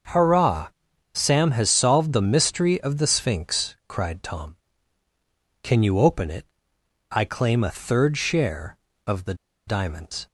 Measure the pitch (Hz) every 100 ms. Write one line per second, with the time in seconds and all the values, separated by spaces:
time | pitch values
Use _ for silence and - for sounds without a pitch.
0 | - 175 170 175 160 80 80 _ _ _
1 | _ - - 143 165 117 104 - 127 143
2 | 160 120 98 139 - - 175 180 139 147
3 | 151 - - 95 82 - - - _ -
4 | 87 82 - 82 80 82 _ _ _ _
5 | _ _ _ _ _ _ - 120 104 95
6 | 156 - 82 80 - _ _ _ _ _
7 | _ 113 107 - 120 120 101 - - 123
8 | 147 147 - 170 117 76 85 - _ _
9 | - 98 90 92 _ _ - 104 92 78
10 | 87 - -